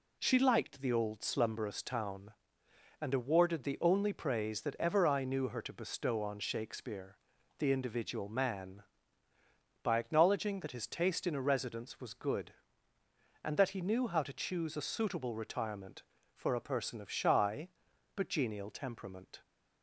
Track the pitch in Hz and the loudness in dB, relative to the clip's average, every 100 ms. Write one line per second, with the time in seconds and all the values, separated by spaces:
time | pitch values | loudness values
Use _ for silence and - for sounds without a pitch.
0 | _ _ - 254 262 214 - - 131 117 | _ _ 2 4 6 4 0 -4 2 2
1 | 110 110 - 143 117 110 107 - - 123 | 2 -2 -4 2 2 2 -2 -4 -4 -4
2 | 104 98 101 - _ _ _ - - _ | -4 -6 -12 -20 _ _ _ -20 -20 _
3 | 139 131 120 165 170 160 135 135 175 196 | -2 -2 4 4 4 2 -2 2 4 4
4 | 208 180 147 117 107 107 147 - 170 196 | 0 -2 -2 0 0 -2 -4 -2 0 4
5 | 170 139 131 135 127 113 - 101 110 - | 4 2 0 0 0 -2 -8 -10 -8 -4
6 | 135 113 104 104 - 113 110 - - 101 | -2 0 -2 -4 -6 -4 -6 -8 -8 -8
7 | 95 - _ _ _ _ 143 135 127 117 | -10 -18 _ _ _ _ 0 2 0 -2
8 | 107 117 101 113 131 98 95 98 - _ | -2 -4 -4 -2 -2 -2 -8 -14 -20 _
9 | _ _ _ _ _ _ _ _ 120 117 | _ _ _ _ _ _ _ _ 0 0
10 | 117 156 180 202 208 196 151 123 - - | 2 6 6 4 -2 -4 -6 -8 -8 0
11 | 180 175 170 143 131 135 123 117 120 - | 0 0 -2 0 2 2 0 -6 -10 -12
12 | 123 - 143 110 85 - _ _ _ _ | -12 -4 -2 -2 -4 -16 _ _ _ _
13 | _ _ _ _ - 151 190 196 180 233 | _ _ _ _ -2 4 4 2 0 0
14 | 240 165 143 - - 180 165 151 - - | 2 0 -2 -6 -4 -2 -2 -4 -4 -2
15 | 220 160 123 110 110 131 110 104 95 - | -2 0 -4 -4 -4 -2 -2 -4 -8 -14
16 | _ _ _ _ 147 123 - 127 - 107 | _ _ _ _ 0 0 0 -2 -2 -8
17 | 101 - 180 131 101 113 180 _ _ _ | -8 0 4 6 4 0 -10 _ _ _
18 | _ - 190 170 120 104 101 - 131 113 | _ -6 -2 0 0 -2 -8 -6 -8 -6
19 | 101 95 95 - _ _ _ _ | -10 -12 -16 -20 _ _ _ _